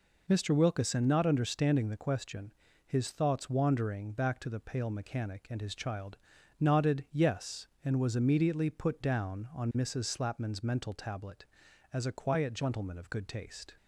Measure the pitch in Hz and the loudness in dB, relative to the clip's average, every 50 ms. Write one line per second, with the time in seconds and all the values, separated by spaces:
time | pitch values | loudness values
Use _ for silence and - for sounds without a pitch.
0 | _ _ _ _ _ - 190 180 - - 151 147 160 170 - - 123 - - 123 | _ _ _ _ _ 2 2 4 4 4 6 6 6 6 6 2 0 0 2 2
1 | 120 127 147 160 165 170 151 123 120 - - - 147 147 147 139 113 107 107 - | 4 4 4 6 6 4 4 4 2 -2 0 0 2 4 4 4 2 0 -4 -4
2 | - 143 139 120 - - - 101 98 107 _ _ _ _ _ _ _ _ - 131 | -2 -2 -2 -2 -2 -8 -12 -12 -12 -12 _ _ _ _ _ _ _ _ 0 0
3 | 120 - - - 156 147 135 - - - 127 131 139 143 139 120 113 107 101 101 | 0 -2 -2 0 2 2 2 0 -2 -2 0 2 4 4 4 2 2 -2 -2 -4
4 | 101 107 107 113 131 131 123 - - 127 113 107 _ - - 127 120 117 107 104 | -6 -6 -4 -2 -2 -2 -2 -2 -6 -6 -6 -6 _ -4 -4 -2 -2 -2 -4 -6
5 | 101 - - 131 113 101 95 104 _ - 123 107 107 101 - - - 131 110 101 | -6 -6 -6 -4 -4 -4 -8 -10 _ -8 -8 -6 -6 -6 -8 -6 -6 -6 -4 -6
6 | 98 98 101 _ _ _ - - - _ _ _ 151 147 147 151 147 151 147 135 | -8 -10 -14 _ _ _ -20 -20 -20 _ _ _ 4 6 6 6 6 4 2 0
7 | 135 _ - 143 165 156 98 95 - - - - - _ _ _ - 135 131 131 | -4 _ 0 2 2 2 2 -2 -8 -12 -12 -12 -14 _ _ _ -2 0 0 2
8 | 127 123 110 120 120 135 147 151 165 170 156 156 160 156 - - - 165 151 - | 2 2 2 2 4 4 4 4 2 2 2 0 -2 -2 -2 0 -2 -2 -2 0
9 | - 135 127 117 101 95 95 98 107 127 156 - 120 117 - 123 127 - - 131 | -2 0 0 0 -2 -4 -6 -8 -8 -8 -6 -4 -2 0 0 0 -2 0 -2 -4
10 | 113 - - - 131 117 117 - 117 107 107 98 - 117 123 123 - 110 101 - | -4 -4 -4 -4 -4 -4 -4 -4 -6 -6 -4 -4 -2 -2 -2 -2 -4 -6 -10 -8
11 | - 113 101 98 101 98 - _ - _ _ _ - - - _ _ _ - 131 | -8 -8 -8 -8 -10 -12 -14 _ -20 _ _ _ -20 -20 -20 _ _ _ -6 -4
12 | 120 131 - - - - 165 165 151 123 113 - 139 131 113 110 101 92 87 87 | -4 -4 -6 -4 -2 0 0 2 0 -2 -2 -4 -4 -2 -2 -2 -4 -6 -6 -10
13 | 85 - - 110 98 - - 107 90 - - - - - - _ _ | -10 -6 -6 -6 -6 -6 -8 -10 -10 -10 -14 -16 -16 -18 -20 _ _